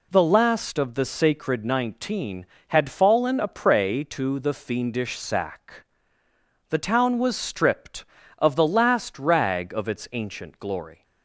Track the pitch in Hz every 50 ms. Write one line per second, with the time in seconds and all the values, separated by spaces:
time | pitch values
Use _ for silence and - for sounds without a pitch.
0 | _ _ - 190 175 156 185 214 233 233 226 220 - - - 156 139 123 117 135
1 | 131 - - - 165 156 147 147 - - 127 117 104 117 131 131 123 113 - _
2 | - - 214 202 147 104 95 92 95 _ _ _ _ _ - 156 147 135 - -
3 | 190 202 226 240 247 247 262 262 - - _ - - 196 131 107 98 95 107 135
4 | 151 _ - - 131 135 139 139 127 143 139 - - - 120 123 123 120 110 123
5 | 127 117 - - - - 110 92 82 76 - - _ - - - _ _ _ _
6 | _ _ _ _ _ _ _ _ _ _ _ _ _ _ 156 156 - - 214 240
7 | 247 247 247 233 247 254 220 - - - - - 170 135 101 - _ - - -
8 | - _ _ - - - - _ - 156 135 151 160 156 185 226 233 240 247 226
9 | - - - - 135 156 170 156 120 98 92 90 90 90 - 110 98 110 104 -
10 | - - - 120 110 98 - - 95 78 _ _ - 101 98 90 80 80 78 _
11 | _ _ _ _